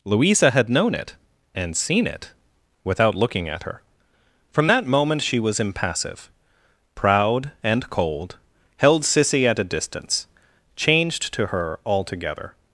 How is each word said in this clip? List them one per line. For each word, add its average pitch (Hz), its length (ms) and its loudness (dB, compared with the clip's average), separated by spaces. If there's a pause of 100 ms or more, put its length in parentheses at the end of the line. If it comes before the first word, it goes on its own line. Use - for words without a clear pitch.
Louisa 143 460 4
had 120 180 2
known 156 280 0
it, - 200 -10 (380)
and 87 240 -6
seen 202 300 0
it, - 240 -10 (520)
without 104 300 2
looking 95 340 -2
at 78 160 -8
her. - 200 -12 (680)
From 151 180 0
that 226 200 2
moment 147 340 2
she - 180 -2
was 110 200 -2
impassive, - 720 -4 (680)
proud 107 560 2 (100)
and 113 280 -2
cold, 82 480 -4 (400)
held 151 260 4
Sissy 143 420 2
at 113 140 2
a 104 40 -2
distance, - 640 -6 (480)
changed 160 580 0
to 107 140 -2
her 85 380 -4
altogether. 92 720 -4 (180)